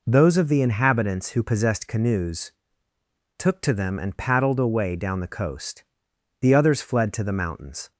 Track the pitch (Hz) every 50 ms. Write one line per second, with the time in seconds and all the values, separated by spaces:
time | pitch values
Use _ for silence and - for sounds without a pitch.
0 | _ - 117 135 156 175 165 180 170 143 151 139 131 123 110 104 131 135 127 117
1 | 107 101 95 92 - - - 120 110 - 120 104 113 113 104 - - - - 110
2 | 113 120 113 95 87 85 82 - - - _ _ _ _ _ _ _ _ _ _
3 | _ _ _ _ _ _ _ - - 185 190 _ - 151 117 98 95 95 95 92
4 | 82 98 - - - 131 127 127 131 135 135 127 127 117 113 113 104 92 90 85
5 | 98 95 95 92 90 - - - 104 80 67 65 - - - - _ _ _ _
6 | _ _ _ _ _ _ _ _ - 127 135 143 147 156 143 - - - - 120
7 | 113 104 - - 101 101 98 98 87 82 78 - 71 69 69 - - - _